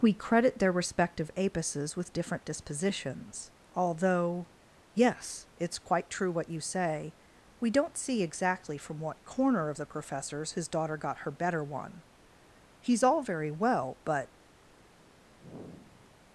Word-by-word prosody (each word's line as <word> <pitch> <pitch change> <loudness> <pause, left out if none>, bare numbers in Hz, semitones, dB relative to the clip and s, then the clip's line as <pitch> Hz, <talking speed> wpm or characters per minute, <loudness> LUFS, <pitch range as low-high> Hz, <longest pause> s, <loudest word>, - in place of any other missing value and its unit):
We 225 -3 +8
credit 230 +6 +5
their 190 -1 +5
respective 175 -2 +1
apices 165 -6 -1
with 180 0 -5
different 170 +1 -3
dispositions, 155 -1 -4 0.2
although 175 0 +2 0.5
(yes, 240 -1 +3
it's 170 0 -2
quite 180 0 0
true 190 -3 0
what 165 -2 -2
you 165 -1 -5
say) 160 -2 -1 0.5
we 235 -2 +2
don't 285 +7 +3
see 240 -7 +1
exactly 180 -2 -1
from 155 +2 -10
what 155 -2 -7
corner 260 - +2
of 150 - -5
the 150 - -6
Professor's 150 +1 -6
his 170 -4 -3
daughter 160 -2 -1
got 150 -2 -5
her 155 - -3
better 170 +2 0
one. 150 +6 -8 0.8
He's 245 -1 +3
all 280 +6 +8
very 160 - -2
well, 230 +11 +1
but... - - 0
175 Hz, 135 wpm, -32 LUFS, 155-195 Hz, 0.8 s, We